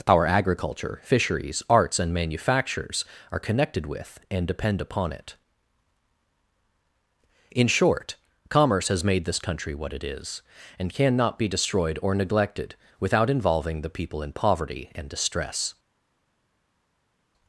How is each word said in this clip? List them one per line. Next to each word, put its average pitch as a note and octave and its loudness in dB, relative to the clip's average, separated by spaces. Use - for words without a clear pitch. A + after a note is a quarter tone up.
Our E2+ 8
agriculture, F2+ 0
fisheries, - 0
arts, A2+ 4
and E2+ 0
manufactures E2+ -2
are - -4
connected A2 0
with - -10
and F2+ -2
depend F#2+ -2
upon F2+ -4
it. - -16
In B2 4
short, - 2
commerce B2+ 4
has F2+ 0
made F#2 2
this E2+ -2
country D#2+ -6
what C#2+ -8
it C#2+ -8
is, C#2 -10
and F2+ -4
cannot B2+ 2
be A2 0
destroyed F2 0
or G2 0
neglected G2+ 0
without A2+ 2
involving E2 0
the D#2+ -8
people D#2+ -8
in D2 -8
poverty D#2+ 0
and D2 -10
distress. - -4